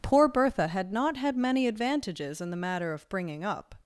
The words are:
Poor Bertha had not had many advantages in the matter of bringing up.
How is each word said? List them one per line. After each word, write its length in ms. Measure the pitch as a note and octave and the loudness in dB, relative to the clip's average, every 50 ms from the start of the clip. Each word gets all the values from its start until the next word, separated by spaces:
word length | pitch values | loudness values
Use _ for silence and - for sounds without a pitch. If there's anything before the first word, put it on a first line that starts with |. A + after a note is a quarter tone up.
Poor 260 | - - C4+ C#4+ D4+ | 2 6 6 6 6
Bertha 400 | C#4+ - B3 C4 C4 - - D#3+ | 6 6 4 2 2 2 0 -2
had 240 | D#3+ E3+ G3 F#3 F#3 | 0 0 -4 -4 -2
not 260 | G3+ A3+ C4+ D#4 D4+ | -2 0 0 0 -2
had 200 | C4 C4 C#4+ C4 | 0 -2 -2 0
many 300 | B3+ B3 B3+ C4 C4 C4 | 0 0 2 2 2 2
advantages 760 | A#3+ A3 G#3+ A#3 B3+ D4 D4 - G3 E3 - D3 C#3 D3+ - | 0 0 0 -2 0 0 0 -2 -4 -6 -6 -6 -8 -6 -6
in 80 | F3 F3 | -6 -6
the 80 | F3 | -4
matter 360 | F3 F3+ F3+ F#3 F3 F3 E3 D#3 | -4 -4 -4 -2 -2 -2 -4 -4
of 140 | D3 - _ | -6 -8 _
bringing 340 | - F#3+ F3+ E3 D3 D3+ F3 | -4 -4 -4 -4 -6 -4 -4
up. 320 | G#3 F3 - - _ - - _ | -4 -4 -4 -8 _ -20 -20 _